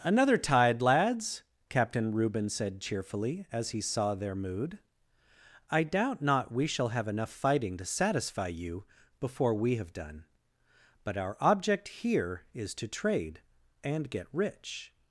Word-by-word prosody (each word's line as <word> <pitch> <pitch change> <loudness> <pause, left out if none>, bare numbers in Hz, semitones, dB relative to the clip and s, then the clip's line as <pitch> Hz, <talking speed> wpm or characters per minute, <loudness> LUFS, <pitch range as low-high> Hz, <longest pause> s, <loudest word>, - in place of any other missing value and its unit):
"Another 235 +7 +6
tide, 120 - +5
lads," 220 - +4 0.3
Captain 115 -2 +1
Reuben 110 -1 0
said 100 -2 -3
cheerfully, 105 - -4
as 115 0 -2
he 110 -2 -4
saw 105 0 +1
their 100 0 -5
mood. 100 - -5 0.9
"I 160 0 +4
doubt 205 +10 0
not 140 -4 +3
we 130 +5 +1
shall 145 -6 0
have 115 -2 -2
enough 110 +1 -3
fighting 135 -10 +1
to 95 - -11
satisfy 95 +2 0
you, 85 +2 -8 0.3
before 130 -2 +1
we 115 +4 +2
have 90 -7 -7
done; 75 +1 -11 0.8
but 105 -1 -5
our 95 +2 -4
object 200 0 +4
here 195 - -1
is 105 -7 -6
to 115 - -6
trade, 105 - -2 0.4
and 145 0 -3
get - - -6
rich. - - -4
115 Hz, 145 wpm, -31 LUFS, 100-150 Hz, 0.9 s, Another